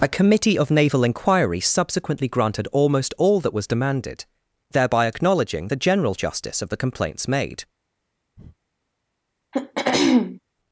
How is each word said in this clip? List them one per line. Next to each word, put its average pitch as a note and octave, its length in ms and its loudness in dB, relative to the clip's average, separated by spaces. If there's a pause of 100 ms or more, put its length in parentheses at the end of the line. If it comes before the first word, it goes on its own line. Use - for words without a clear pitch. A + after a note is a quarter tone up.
A - 40 0
committee G#3 500 2
of D3 140 0
naval D3 320 4
inquiry A#2+ 560 0
subsequently D#3+ 680 -2
granted A2 440 -2
almost C#3+ 480 2
all F#3+ 220 4
that - 120 -2
was G#2 140 -4
demanded, B2+ 580 -4 (460)
thereby A#2+ 340 2
acknowledging A#2 640 -2
the G2 100 -4
general D#3+ 400 0
justice - 480 -6
of F#2+ 80 -10
the - 80 -6
complaints - 500 -4
made. A#2+ 380 -4 (3000)